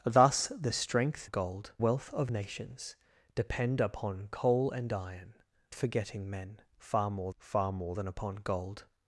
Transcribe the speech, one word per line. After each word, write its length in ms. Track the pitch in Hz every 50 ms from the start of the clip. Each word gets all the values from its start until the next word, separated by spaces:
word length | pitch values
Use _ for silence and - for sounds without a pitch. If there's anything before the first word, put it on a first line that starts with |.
| _
Thus 420 | 123 113 127 123 139 - - -
the 240 | - 285 240 147 120
strength 580 | - - - - - 120 127 151 151 - -
gold 480 | - - 104 92 90 92 98 98 - - -
wealth 300 | 113 113 123 135 - - -
of 180 | - 143 120
nations 680 | 117 104 98 - - - 110 - 123 - - - - _ _ _ _ _ _ _ _
depend 460 | - 110 - - - 120 123 131 127
upon 480 | 117 104 - - - 104 95 92 104 104
coal 400 | - - - 127 123 127 131 135
and 220 | - 127 120 117 110
iron, 400 | 98 92 90 92 90 95 110 - _ _ _ _ _ _ _ -
forgetting 540 | - - 120 - 117 104 - - 104 98 98
Men, 320 | 98 95 92 95 107 - _ _ _
far 320 | _ - - - 110 101 101
more 240 | 101 98 92 95 92
far 340 | _ - - - 104 95 98
more 260 | 95 92 87 85 90
than 140 | 104 98 95
upon 280 | 92 - 107 101 95
gold. 480 | 101 101 - 98 90 92 98 101 - - _ _ _ _